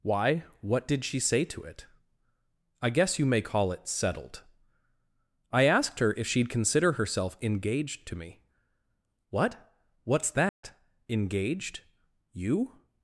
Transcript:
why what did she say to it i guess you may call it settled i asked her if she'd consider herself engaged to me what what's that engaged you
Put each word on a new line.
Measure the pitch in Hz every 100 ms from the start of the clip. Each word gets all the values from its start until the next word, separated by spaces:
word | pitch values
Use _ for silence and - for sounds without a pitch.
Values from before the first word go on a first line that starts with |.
why | 104 101 117 165 - _
what | 101 123 -
did | 143
she | 127 131
say | - 120
to | 156 -
it | 80 - - _ _ _ _ _ _ _ _ _
i | 120
guess | 120 185 -
you | 135
may | 117
call | - 107 98
it | 90 -
settled | - 98 80 - - - _ _ _ _ _ _ _ _ _ _
i | 123
asked | 135 208 - -
her | 113
if | 107 113
she'd | 127 120
consider | 120 107 151 175
herself | 131 104 - 92 -
engaged | 113 104 98 131 151 - -
to | 87
me | 85 - _ _ _ _ _ _ _ _ _
what | 98 202 - - _ _ _
what's | - 151 -
that | - 185 _ - _ _ _ -
engaged | 113 98 98 101 185 - - _ _ _ _ _
you | 92 95 160 262 - _ _